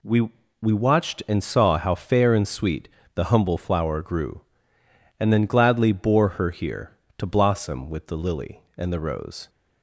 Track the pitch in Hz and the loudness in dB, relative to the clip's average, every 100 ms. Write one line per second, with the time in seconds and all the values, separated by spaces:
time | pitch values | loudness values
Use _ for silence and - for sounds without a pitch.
0 | 104 117 113 _ _ _ 110 104 123 156 | 2 0 0 _ _ _ -2 0 2 0
1 | - - - 104 - 127 104 80 92 87 | 0 -12 -2 -2 0 2 4 2 0 -4
2 | - 123 120 113 101 - 101 73 - _ | 0 2 4 2 0 -2 -2 -4 -8 _
3 | _ - 87 117 92 82 - 90 82 78 | _ -6 2 2 2 -2 0 -2 0 -4
4 | - 85 69 - _ _ _ _ _ _ | -4 -4 -4 -10 _ _ _ _ _ _
5 | _ _ 110 107 107 120 120 120 113 95 | _ _ 2 2 4 4 4 4 2 2
6 | 110 107 104 - 87 78 78 52 - _ | 2 4 2 0 -4 -4 -8 -8 -12 _
7 | _ - 92 101 101 95 - 65 73 78 | _ -10 -2 2 2 0 -6 -8 -8 -10
8 | - 80 90 76 - - _ - 90 87 | -8 -6 -4 -4 -8 -16 _ -8 -4 -4
9 | 78 60 - - - _ _ _ | -4 -6 -10 -14 -18 _ _ _